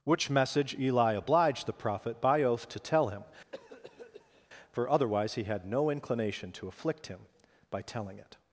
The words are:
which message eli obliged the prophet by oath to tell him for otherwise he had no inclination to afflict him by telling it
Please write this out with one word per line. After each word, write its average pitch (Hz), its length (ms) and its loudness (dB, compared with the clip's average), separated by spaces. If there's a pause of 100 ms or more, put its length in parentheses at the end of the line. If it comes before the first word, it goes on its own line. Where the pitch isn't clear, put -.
which 147 280 2
message 139 420 2
eli 123 400 4
obliged 143 540 2
the 113 60 -4
prophet 113 460 -4
by 143 220 4
oath 120 280 0
to - 100 -10
tell 156 300 2
him 101 140 -10 (1500)
for 123 160 -2
otherwise 110 480 2
he 113 100 -4
had 98 200 -4
no 131 240 0
inclination 117 640 -4
to - 160 -12
afflict - 400 -6
him 92 140 -14 (500)
by 98 100 -4
telling 101 380 -10
it - 200 -20 (140)